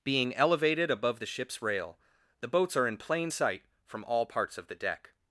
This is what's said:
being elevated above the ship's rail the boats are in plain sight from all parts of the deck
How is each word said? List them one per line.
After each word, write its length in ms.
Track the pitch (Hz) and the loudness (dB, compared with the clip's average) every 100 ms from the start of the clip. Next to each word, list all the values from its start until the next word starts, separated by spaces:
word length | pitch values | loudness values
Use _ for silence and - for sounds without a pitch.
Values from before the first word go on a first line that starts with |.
being 320 | 135 135 123 | 0 0 0
elevated 540 | 123 151 165 156 160 170 | 4 4 6 4 2 0
above 320 | 113 120 110 | 2 0 -2
the 60 | 110 | -6
ship's 360 | - 123 - | -6 -8 -4
rail 360 | 110 98 85 - _ _ _ _ | -2 -2 -4 -12 _ _ _ _
the 80 | 123 | 0
boats 300 | 175 180 143 | 0 2 2
are 100 | 123 | 0
in 80 | 104 | -2
plain 380 | - 165 165 | -4 -2 -2
sight 320 | - 131 95 _ _ _ | 0 0 -2 _ _ _
from 180 | 110 | -12
all 220 | 104 117 117 | -2 0 0
parts 320 | - 101 - | -2 -2 -6
of 80 | 87 | -12
the 80 | |
deck 380 | - 98 82 - _ _ | -6 -4 -4 -12 _ _